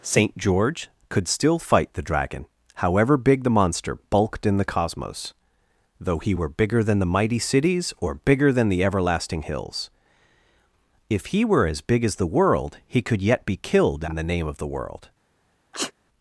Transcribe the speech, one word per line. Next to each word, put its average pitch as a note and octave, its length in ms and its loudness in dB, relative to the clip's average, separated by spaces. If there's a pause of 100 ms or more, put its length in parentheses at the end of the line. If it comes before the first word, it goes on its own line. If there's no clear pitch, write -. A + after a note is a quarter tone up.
Saint - 320 2
George G#2 540 0 (200)
could F#2 180 0
still E3 320 0
fight - 340 2
the - 80 -8
dragon, C#2 460 -4 (280)
however G#2 420 2
big C3 260 2
the B2 80 2
monster F2+ 480 0 (100)
bulked G#2+ 380 0
in G2 100 2
the G2+ 80 0
cosmos, - 680 -6 (680)
though F2 180 -2
he G2+ 160 -2
were F2 160 -2
bigger A2 340 0
than G#2 180 2
the F2+ 160 2
mighty A2 240 0
cities E3+ 580 0
or D2 180 -4
bigger C#3 380 2
than A#2+ 160 4
the F#2 140 2
everlasting F2+ 580 0
hills. B1 480 -8 (1200)
If G2+ 180 -2
he G#3 160 0
were E3+ 240 2
as D#2 140 -4
big A#2+ 240 0
as G#2 100 -2
the F#2 120 0
world G2 500 0 (100)
he B2 140 0
could G#2+ 200 -2
yet G2+ 240 0
be G2 120 -2
killed E2+ 480 0
in D#2+ 100 -6
the D#2+ 80 -4
name E2+ 240 -2
of D2 100 -8
the D2+ 100 -8
world. A1 420 -10 (1120)